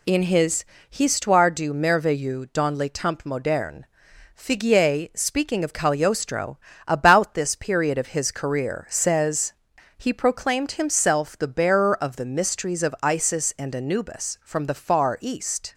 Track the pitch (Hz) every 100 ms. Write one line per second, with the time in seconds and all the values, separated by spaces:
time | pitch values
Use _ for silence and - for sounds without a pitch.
0 | - 185 180 180 165 - - - _ -
1 | 277 - - 185 175 160 151 143 160 170
2 | 156 143 135 131 127 - 147 143 143 -
3 | 175 160 147 131 135 151 87 71 - _
4 | _ - - _ - 233 226 208 160 143
5 | 165 - - 285 294 214 156 - 156 143
6 | 170 220 - 113 98 - - - - 151
7 | 175 190 208 - 147 - - 185 156 135
8 | 127 156 131 - 143 143 123 87 - -
9 | 180 160 151 151 - _ _ _ _ -
10 | 247 240 254 247 269 254 277 - 302 -
11 | 185 151 151 - 143 131 175 196 196 202
12 | 139 127 127 139 190 - 185 175 160 139
13 | 147 160 - 165 - - 139 127 135 208
14 | 196 - - - - 160 143 139 - 165
15 | 135 110 247 220 - - -